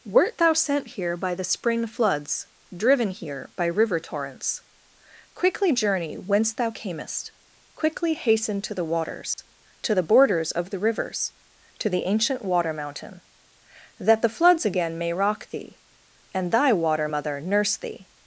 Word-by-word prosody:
"Wert -, -, +3 dB
thou 330 Hz, -1 st, +6 dB
sent 285 Hz, -3 st, +2 dB
here 175 Hz, -3 st, -4 dB
by 180 Hz, 0 st, -3 dB
the 185 Hz, -, -5 dB
spring 230 Hz, +5 st, 0 dB
floods, 215 Hz, -, -1 dB, 0.3 s
Driven 235 Hz, +2 st, +3 dB
here 145 Hz, -7 st, -9 dB
by 175 Hz, -, 0 dB
river 190 Hz, 0 st, +2 dB
torrents? 160 Hz, -, -4 dB, 0.7 s
Quickly 370 Hz, 0 st, +2 dB
journey 200 Hz, -, 0 dB
whence 210 Hz, +3 st, +4 dB
thou 230 Hz, 0 st, -1 dB
camest, 180 Hz, -8 st, -5 dB, 0.4 s
Quickly 320 Hz, +1 st, -1 dB
hasten 220 Hz, -8 st, +1 dB
to 210 Hz, -, -4 dB
the 180 Hz, -4 st, -3 dB
waters, 165 Hz, 0 st, -3 dB, 0.4 s
To 220 Hz, -, +1 dB
the 185 Hz, -3 st, +2 dB
borders 175 Hz, -5 st, +5 dB
of 175 Hz, +2 st, -4 dB
the 195 Hz, -, -4 dB
rivers, 220 Hz, +3 st, -1 dB, 0.5 s
To 215 Hz, -, 0 dB
the 180 Hz, -2 st, -1 dB
ancient 220 Hz, +6 st, +1 dB
water 175 Hz, -4 st, 0 dB
mountain, 145 Hz, -2 st, -9 dB, 0.8 s
That 220 Hz, +3 st, +4 dB
the 230 Hz, -, +4 dB
floods 335 Hz, +4 st, +5 dB
again 175 Hz, -5 st, -1 dB
may 170 Hz, 0 st, -2 dB
rock 200 Hz, +4 st, -1 dB
thee, -, -, -11 dB, 0.5 s
And 185 Hz, -2 st, -2 dB
thy 260 Hz, +2 st, +5 dB
water 155 Hz, -4 st, +1 dB
mother 150 Hz, -1 st, -3 dB
nurse 205 Hz, +5 st, +2 dB
thee. 465 Hz, -3 st, -10 dB
200 Hz, 155 wpm, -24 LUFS, 170-230 Hz, 0.8 s, thou